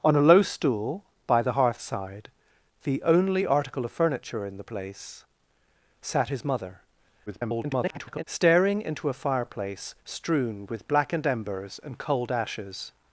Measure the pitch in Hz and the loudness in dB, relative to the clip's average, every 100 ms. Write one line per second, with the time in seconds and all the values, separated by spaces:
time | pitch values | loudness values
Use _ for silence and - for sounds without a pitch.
0 | 156 147 147 185 196 - 147 107 113 190 | 4 6 8 8 6 0 0 0 -4 -6
1 | _ _ - 117 123 123 127 117 - 110 | _ _ 2 2 4 2 2 2 -8 -8
2 | 95 101 - _ _ _ _ _ - 135 | -8 -12 -16 _ _ _ _ _ -4 -2
3 | - 170 190 185 196 143 139 - 117 - | 2 4 4 -2 0 0 0 -6 -6 0
4 | 165 139 - 113 101 98 - 107 98 98 | 0 0 -4 -6 -6 -8 -8 -8 -8 -12
5 | - - _ _ _ _ _ _ _ _ | -16 -18 _ _ _ _ _ _ _ _
6 | - 147 120 131 143 127 92 90 _ _ | -2 0 0 -2 -2 -4 -4 -14 _ _
7 | _ _ - 101 113 117 139 131 - - | _ _ -12 -6 -4 -2 0 0 -2 -4
8 | - - 165 - 170 170 196 202 185 151 | -10 -8 -8 2 4 6 4 0 -4 -4
9 | 147 127 147 131 120 - 98 98 - - | -4 -2 -2 -2 -2 -6 -6 -6 -12 -16
10 | - - - 156 120 101 101 113 - 147 | -14 -10 -2 0 0 -4 -8 -8 0 0
11 | 143 165 143 120 104 95 98 - 139 127 | 2 -2 0 -2 -4 -6 -8 -12 -12 -10
12 | - 135 123 123 107 - 98 95 - _ | -2 0 0 -2 -2 -6 -10 -12 -14 _
13 | _ | _